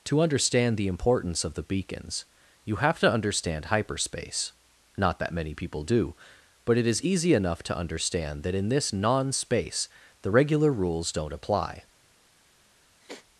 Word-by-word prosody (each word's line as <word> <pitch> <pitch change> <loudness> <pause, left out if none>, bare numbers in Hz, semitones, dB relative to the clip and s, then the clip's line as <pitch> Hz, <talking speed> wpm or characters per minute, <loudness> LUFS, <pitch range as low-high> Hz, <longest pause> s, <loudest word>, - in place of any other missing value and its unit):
To 150 +1 +3
understand 125 -7 +4
the 100 -2 -1
importance 90 -3 +1
of 90 - -6
the - - -7
beacons, 95 -1 -5 0.4
you 105 -1 -3
have 150 +3 +2
to - - +6
understand 100 -8 -1
hyperspace. 110 -2 -2 0.4
Not - - +1
that - - -4
many 80 -3 -5
people 75 - -8
do, 115 +6 +1 0.5
but 120 0 +4
it 120 -1 +2
is 110 -2 +2
easy 175 -1 +4
enough 85 - +1
to - - -4
understand 80 -3 -3
that 90 +1 -2
in 95 +2 -1
this 140 +2 +2
non 125 +7 +2
space 130 - 0 0.3
the - - -3
regular 150 +4 +5
rules 85 - -1
don't 75 -3 -5
apply. - - -3
105 Hz, 150 wpm, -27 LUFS, 85-130 Hz, 0.5 s, to